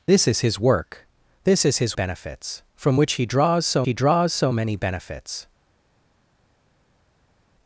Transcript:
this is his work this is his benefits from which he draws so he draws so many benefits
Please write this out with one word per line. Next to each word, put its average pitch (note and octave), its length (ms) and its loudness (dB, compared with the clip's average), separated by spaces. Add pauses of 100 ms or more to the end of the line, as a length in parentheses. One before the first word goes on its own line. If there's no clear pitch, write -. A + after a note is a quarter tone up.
this F#3+ 200 4
is A#2+ 120 0
his A2+ 200 0
work G#2 480 0 (360)
this F#3+ 200 2
is C3+ 140 2
his A#2+ 180 -2
benefits - 680 -8 (120)
from C3 240 0
which D3 180 2
he B2 120 -2
draws E3 420 0
so C3+ 180 0
he B2+ 120 0
draws D3+ 420 2
so C3+ 180 0
many A2+ 260 -2
benefits - 720 -8 (2250)